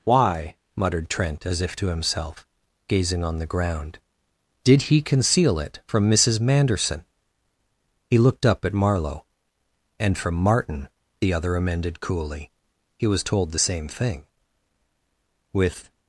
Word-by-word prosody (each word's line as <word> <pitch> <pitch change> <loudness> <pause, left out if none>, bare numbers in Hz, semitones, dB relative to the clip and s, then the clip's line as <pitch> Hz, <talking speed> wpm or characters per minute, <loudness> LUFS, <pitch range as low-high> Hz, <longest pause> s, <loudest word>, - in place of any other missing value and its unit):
"Why," 90 -9 +2 0.2
muttered 90 -4 -2
Trent 80 -3 -3
as 90 0 -2
if 90 -4 -4
to 100 - -3
himself, 80 -4 -4 0.4
gazing 90 -3 0
on 80 -1 -4
the 80 - -6
ground, 80 -3 -5 0.6
"did 135 +1 +7
he 150 +3 +4
conceal 145 - +3
it 75 - -9
from 105 -2 +1
Missus 110 +1 +6
Manderson?" 130 -3 +1 1.0
He 120 - +4
looked 130 +3 +4
up 110 -5 +3
at - - -2
Marlowe. 100 -7 -1 0.7
"And 100 -4 0
from 90 - -3
Martin," 85 - 0 0.3
the 95 - +1
other 90 +1 -2
amended 85 -1 -3
coolly. 75 -5 -6 0.5
"He - - -2
was 100 -5 +1
told 95 -6 -1
the 80 - -3
same 80 -4 +1
thing." 120 +4 -5 1.3
With 90 -4 -2
90 Hz, 140 wpm, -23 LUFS, 80-110 Hz, 1.3 s, did